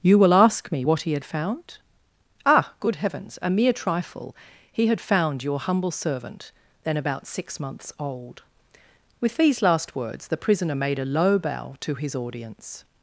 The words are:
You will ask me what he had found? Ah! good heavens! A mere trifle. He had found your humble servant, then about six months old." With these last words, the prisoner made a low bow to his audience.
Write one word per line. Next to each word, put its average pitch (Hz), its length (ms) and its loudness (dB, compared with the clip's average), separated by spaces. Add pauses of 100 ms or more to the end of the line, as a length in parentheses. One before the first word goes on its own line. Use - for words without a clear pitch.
You 190 160 8
will 185 160 8
ask 208 380 4
me 135 120 -2
what 147 200 2
he 160 120 -4
had 143 120 -4
found? 190 540 -8 (680)
Ah! 285 340 4
good 208 160 0
heavens! 190 460 -6
A 180 80 0
mere 233 220 2
trifle. - 640 -6 (360)
He 226 160 0
had 220 140 0
found 156 420 0
your 143 160 -2
humble 180 320 -2
servant, - 640 -8 (320)
then 156 120 -2
about 143 300 -4
six - 320 -10
months 135 400 -10
old." 127 440 -8 (760)
With 233 160 0
these 311 240 2
last 170 360 2
words, 117 320 -8
the 208 80 -2
prisoner 185 380 0
made 139 240 -2
a 135 60 -4
low 175 340 2
bow 131 420 -6
to 147 140 -4
his 139 200 -6
audience. 117 680 -10 (180)